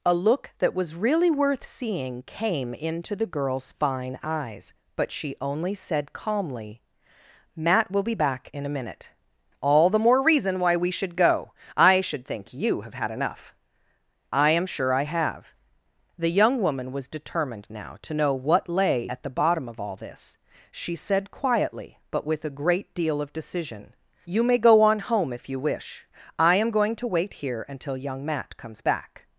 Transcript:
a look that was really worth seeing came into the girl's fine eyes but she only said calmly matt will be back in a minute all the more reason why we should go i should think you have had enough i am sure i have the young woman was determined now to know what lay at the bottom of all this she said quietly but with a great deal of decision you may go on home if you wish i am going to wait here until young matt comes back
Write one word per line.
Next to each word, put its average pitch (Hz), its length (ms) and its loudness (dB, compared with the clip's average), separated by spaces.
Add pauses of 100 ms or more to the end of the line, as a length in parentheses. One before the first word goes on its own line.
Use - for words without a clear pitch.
a 175 120 4
look 208 420 2
that - 160 2
was 165 220 -4
really 294 340 2
worth 277 340 0
seeing 131 600 -4
came 143 500 -4
into 165 420 -4
the 202 120 -2
girl's 135 460 -2
fine 131 500 -2
eyes 143 500 -6 (220)
but - 160 -2
she - 280 -6
only 156 360 -4
said 147 360 -4
calmly 131 680 -6 (760)
matt 170 360 2
will 196 100 2
be 220 140 -2
back 147 380 -2
in 143 100 -6
a 143 100 -4
minute 123 380 -8 (480)
all 151 300 6
the 214 100 2
more 240 220 4
reason 214 360 2
why 175 160 4
we 175 160 2
should 175 300 -4
go 127 320 4 (240)
i 185 240 6
should 143 240 -4
think 107 300 -8
you 147 260 0
have 98 140 -12
had 123 160 -4
enough 120 440 -6 (760)
i 147 200 4
am 170 140 2
sure 131 280 0
i 135 80 2
have 147 520 -4 (640)
the 165 120 0
young 220 320 4
woman 135 300 -2
was 135 220 -8
determined 135 540 -6
now 85 320 -12
to - 140 -8
know 151 180 2
what 135 380 0
lay 170 400 2
at 127 120 -6
the 131 140 -8
bottom 160 320 0
of 113 100 -12
all 101 180 -6
this - 420 -8 (340)
she - 240 -4
said 196 340 0
quietly 143 680 -2 (120)
but - 140 -2
with 156 220 -2
a 139 100 -6
great 175 380 0
deal 156 260 0
of 147 140 -6
decision 156 600 -6 (300)
you 202 200 0
may 247 120 4
go 226 240 8
on 214 200 6
home 185 340 0
if - 160 -12
you 131 100 -4
wish - 480 -4 (300)
i 170 180 4
am 220 140 2
going 214 260 0
to 220 180 -4
wait 180 300 -2
here 123 240 -4
until 135 300 -6
young 135 260 -6
matt 147 320 -6
comes 113 240 -12
back - 460 -4 (140)